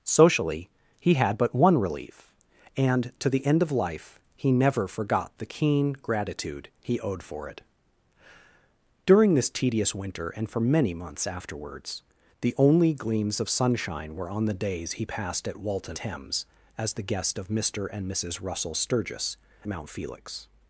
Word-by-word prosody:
Socially 100 - +5 0.3
he 175 0 +5
had 105 -5 +2
but 120 0 +1
one 175 +6 +7
relief; - - -5 0.5
and, 125 -2 +2
to 140 - +1
the 135 +1 0
end 150 +4 +4
of 170 -4 +1
life, 90 - -3 0.2
he 135 - +1
never 130 -4 +3
forgot 105 +3 -2
the - - -8
keen 145 -2 +1
gratitude 105 - -5
he 120 -1 -2
owed 95 -4 -6
for - - -10
it. - - -15 1.4
During 200 0 +8
this 130 -5 +3
tedious 110 -6 +1
winter 95 -5 -7
and 110 +3 -6
for 115 - -4
many 125 - +3
months 85 +1 -5
afterwards, - - -9 0.4
the 120 0 0
only 160 +4 +6
gleams 110 -5 -2
of - - -2
sunshine 95 -11 0
were 90 -1 -7
on 110 +2 -2
the 105 - 0
days 90 -4 -4
he - - -5
passed - - -4
at - - -7
Walton 100 -1 -5
Thames - - -5 0.3
as 110 -1 -2
the 115 - -7
guest 95 +1 -2
of 95 0 -9
Mister 110 -2 -1
and 95 -1 -7
Missus 90 -2 -3
Russell - - -4
Sturgis - - -1 0.3
Mount - - -7
Felix. - - -10
110 Hz, 160 wpm, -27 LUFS, 95-135 Hz, 1.4 s, During